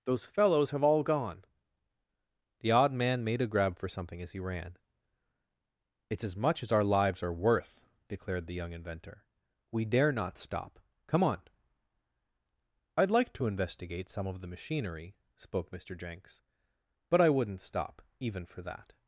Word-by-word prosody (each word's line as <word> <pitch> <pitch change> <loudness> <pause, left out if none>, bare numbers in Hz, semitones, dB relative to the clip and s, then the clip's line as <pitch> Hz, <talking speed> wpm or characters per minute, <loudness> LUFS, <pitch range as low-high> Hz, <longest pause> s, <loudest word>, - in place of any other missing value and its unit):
Those 125 -2 -1
fellows 175 -9 +4
have 145 0 -2
all 150 +1 +6
gone!" 120 - -1 1.2
The 115 - +2
odd 135 +5 +7
man 125 -1 +1
made 115 +3 0
a 125 - +2
grab 100 -4 +1
for 95 - -6
something 90 -2 -9
as 90 - -11
he 95 - -9
ran. 90 -1 -7 1.3
"It's - - -5
as 100 -5 -5
much 155 - +1
as - - -7
our 105 -2 +6
lives 100 -2 +3
are 90 -1 -2
worth," 110 +7 +1 0.2
declared 90 -3 -6
the 90 - -8
young 85 -1 -6
inventor. 85 -1 -13 0.4
"We 115 -1 -1
dare 130 +7 +4
not 105 -8 -4
stop! - - -8 0.3
Come - - +2
on!" - - +2 1.5
"I'd 195 - +5
like 240 +2 +4
to 130 - -2
investigate 95 -2 -5
some 100 -3 -5
of 95 -1 -7
the 90 -1 -11
machinery," 90 - -6 0.2
spoke - - -6
Mister - - -11
Jenks, 85 +1 -13 0.7
"but 175 +1 +7
I 170 - +8
wouldn't 115 -10 +1
stop, - - -6 0.2
even 100 -8 -5
for - - -15
that." - - -12
100 Hz, 165 wpm, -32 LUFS, 90-125 Hz, 1.5 s, I